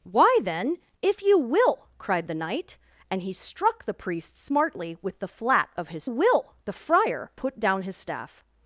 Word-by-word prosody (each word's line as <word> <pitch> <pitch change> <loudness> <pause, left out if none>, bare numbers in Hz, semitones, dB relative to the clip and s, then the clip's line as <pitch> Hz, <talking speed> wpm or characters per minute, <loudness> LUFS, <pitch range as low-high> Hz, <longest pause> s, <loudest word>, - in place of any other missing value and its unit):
"Why, - - +6
then, 335 - -2 0.3
if 400 +1 +2
you 400 0 +7
will," 345 - +3
cried 175 -4 -1
the 170 - -5
knight, 185 - -5 0.3
and 190 0 -2
he 190 +1 -6
struck 445 - -1
the - - -3
priest 170 -4 -7
smartly 280 - -1
with 190 -1 -6
the 195 - -6
flat 225 +7 +2
of 175 -2 -7
his 160 -2 -9
will. 345 - +2
The - - -6
friar 425 +9 +1
put 265 -3 -6
down 190 -3 +2
his 190 -1 -7
staff. - - -8
235 Hz, 180 wpm, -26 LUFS, -, 0.3 s, you